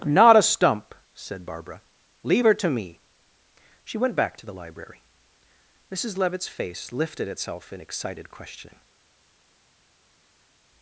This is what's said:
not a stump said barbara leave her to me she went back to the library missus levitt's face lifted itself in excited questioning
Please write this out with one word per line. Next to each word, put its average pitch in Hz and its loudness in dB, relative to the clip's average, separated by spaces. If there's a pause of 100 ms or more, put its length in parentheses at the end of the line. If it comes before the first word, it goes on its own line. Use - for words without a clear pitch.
not 208 8
a 214 10
stump - 0 (180)
said 92 -12
barbara 82 -12 (400)
leave 226 2
her 214 6
to 185 0
me 101 -4 (800)
she - -10
went 226 0
back 120 0
to - -18
the 101 -10
library 85 -14 (880)
missus 196 -8
levitt's 180 -2
face - -8
lifted 127 -4
itself 90 -8
in 90 -12
excited 85 -10
questioning - -18 (2000)